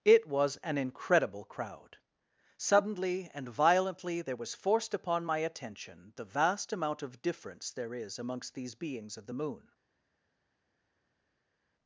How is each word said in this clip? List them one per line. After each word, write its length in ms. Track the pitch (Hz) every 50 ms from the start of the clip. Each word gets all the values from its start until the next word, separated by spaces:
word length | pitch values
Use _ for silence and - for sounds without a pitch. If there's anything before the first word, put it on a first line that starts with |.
| _
"It 220 | 208 226 220 -
was 300 | 160 139 139 143 143 -
an 220 | - - 170 147 143
incredible 640 | 131 131 - - - - 180 160 135 107 95 101 104
crowd. 540 | _ - - 117 104 85 71 - - - - _ _ _ _ _ _ _ _ _ _ _
Suddenly 720 | - - - 202 202 196 208 214 180 185 185 180 190 180 165 -
and 120 | 147 131
violently 760 | 123 113 123 151 165 180 185 185 190 175 - - 180 170 170
there 140 | 156 131 127
was 180 | 113 117 - -
forced 400 | - - 190 214 226 226 - -
upon 320 | 180 - 180 170 170 170
my 120 | 165 156 156
attention 760 | 160 160 160 - 139 113 101 - - - 87 85 90 104 _
the 80 | - 117
vast 480 | 95 101 139 156 175 196 202 - -
amount 300 | 220 185 160 151 151 -
of 180 | 147 127 123 117
difference 500 | - 170 160 - - 101 87 - - -
there 240 | - 135 120 113 120
is 240 | 123 113 98 - -
amongst 360 | 120 123 127 123 - - _
these 200 | 139 127 123 113
beings 440 | _ 175 156 135 113 107 107 - 113
of 100 | 104
the 80 | -
moon. 360 | 120 131 156 147 113 80 - _ _ _ _ _ _ _ _ _ _ _ _ _ _ _ _ _ _ _ _ _ _ _ _ _ _ _ _ _ _ _ _ _ _ _ _ _ _ _ _ _ _ _ _